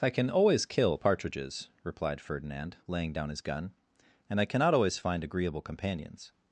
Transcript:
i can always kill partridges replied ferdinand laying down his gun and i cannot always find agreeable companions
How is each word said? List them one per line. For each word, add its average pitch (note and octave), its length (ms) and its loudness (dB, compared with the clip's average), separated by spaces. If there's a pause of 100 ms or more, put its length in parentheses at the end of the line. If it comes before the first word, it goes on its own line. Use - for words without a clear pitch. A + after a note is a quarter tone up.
i C3 60 2
can B2+ 200 2
always F#3 360 4
kill F#2 320 4
partridges D#2 720 -2 (140)
replied D2+ 360 -4
ferdinand D2 680 -8
laying E2+ 260 -4
down D2 180 -4
his D2 100 -8
gun D#2 320 -6 (580)
and G#2 100 0
i G#2 40 4
cannot D#3 300 2
always G#2+ 240 4
find F2 260 -2
agreeable E2 360 -2
companions - 720 -8 (200)